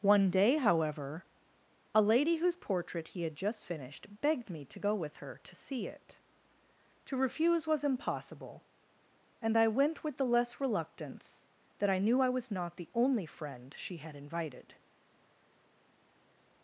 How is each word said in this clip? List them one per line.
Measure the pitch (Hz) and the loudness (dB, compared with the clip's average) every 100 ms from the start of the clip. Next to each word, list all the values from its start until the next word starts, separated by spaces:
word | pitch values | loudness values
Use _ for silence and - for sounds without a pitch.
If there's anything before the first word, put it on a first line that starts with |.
One | 196 202 196 | 6 6 6
day, | 185 208 302 | 4 4 4
however, | 247 165 156 151 139 160 - _ _ _ _ _ _ | 4 4 2 -2 -8 -8 -14 _ _ _ _ _ _
a | 220 | 2
lady | 208 240 294 330 | 4 4 4 2
whose | 349 | 0
portrait | 339 - 185 - 170 160 | -2 -2 -2 -2 -6 -6
he | 175 | -4
had | 165 | -6
just | 151 196 233 - | -2 -4 -4 -8
finished | 160 135 - - 202 | -8 -8 -12 -16 -2
begged | 294 311 233 | 0 0 -4
me | 165 | -10
to | 139 185 | -8 -4
go | 196 | -2
with | 214 151 - | 0 -4 -6
her | 139 117 | -12 -10
to | - - | -14 -16
see | - 262 170 | -8 -6 -6
it. | - - - _ _ _ _ _ _ _ _ | -8 -18 -20 _ _ _ _ _ _ _ _
To | - 254 | -6 -2
refuse | 262 - 330 339 302 | -2 2 2 2 0
was | 311 | 0
impossible, | 285 254 - 135 - 143 131 151 _ _ _ _ _ _ _ _ | 0 0 -2 -4 -8 -12 -12 -14 _ _ _ _ _ _ _ _
and | 226 226 | 0 4
I | 226 | 4
went | 220 294 320 | 4 2 0
with | 302 | -6
the | - | -2
less | 262 240 240 - | 2 2 2 -2
reluctance | 269 196 156 - 147 - - - _ _ _ _ | 0 0 -2 -8 -10 -10 -18 -20 _ _ _ _
that | 202 | 0
I | 185 | 2
knew | 202 254 | 4 4
I | 254 | 4
was | 247 - | 0 -2
not | 185 170 - | -4 -4 -6
the | 165 | -4
only | 226 262 247 | 2 2 2
friend | 165 - 147 127 127 - | -2 -8 -8 -8 -12 -12
she | - 170 | -10 -8
had | 156 | -8
invited. | 143 143 165 160 123 - - _ _ _ _ _ _ _ _ _ _ _ _ _ _ _ _ _ _ | -10 -6 -4 -4 -8 -18 -20 _ _ _ _ _ _ _ _ _ _ _ _ _ _ _ _ _ _